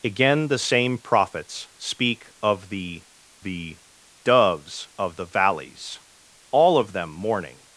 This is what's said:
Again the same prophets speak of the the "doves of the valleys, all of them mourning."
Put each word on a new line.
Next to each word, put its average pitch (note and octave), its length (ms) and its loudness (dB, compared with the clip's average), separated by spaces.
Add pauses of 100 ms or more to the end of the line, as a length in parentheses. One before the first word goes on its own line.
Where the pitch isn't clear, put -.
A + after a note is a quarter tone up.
Again C3+ 440 2
the C#3 100 0
same B2 400 0
prophets - 680 -2 (100)
speak - 520 -4 (120)
of G2+ 280 -2
the F2+ 340 -10 (400)
the F2 360 -10 (460)
"doves F#2+ 720 2
of F2+ 200 -6
the F#2 100 -10
valleys, F#2 760 -2 (500)
all D#3+ 260 6
of G2+ 140 0
them F2 180 -6
mourning." F2 540 -6 (120)